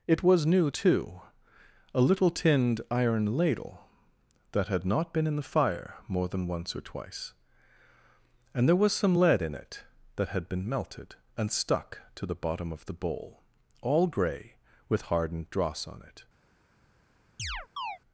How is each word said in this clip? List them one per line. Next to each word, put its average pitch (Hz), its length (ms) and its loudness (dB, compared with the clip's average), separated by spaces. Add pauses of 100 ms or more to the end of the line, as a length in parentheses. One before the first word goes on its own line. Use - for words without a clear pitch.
It 160 160 2
was 180 240 6
new, 170 240 4
too 92 540 0 (720)
a 135 180 4
little 185 180 4
tinned 127 500 2 (100)
iron 113 440 2
ladle - 520 -2 (680)
that 98 160 0
had 90 160 0
not 117 300 0
been 160 120 0
in 151 100 -2
the 147 140 -6
fire 117 460 0 (100)
more 90 220 0
than 92 180 -2
once 85 300 -6
or 87 60 -6
twice, - 500 -12 (1200)
and 127 160 2
there 180 140 4
was 208 100 2
some 185 240 2
lead 165 280 4
in 76 120 -2
it - 300 -14 (320)
that 98 140 -2
had 90 200 -4
been 92 180 -4
melted, - 480 -8 (200)
and 107 160 -2
stuck - 480 -4 (160)
to - 100 -6
the 87 100 -4
bottom 82 360 -4
of 78 140 -12
the 85 80 -8
bowl, - 480 -6 (400)
all 156 240 2
grey, 87 500 -2 (320)
with 107 140 2
hardened 82 480 -2
dross 82 360 -4
on - 160 -16
it. - 220 -20 (1900)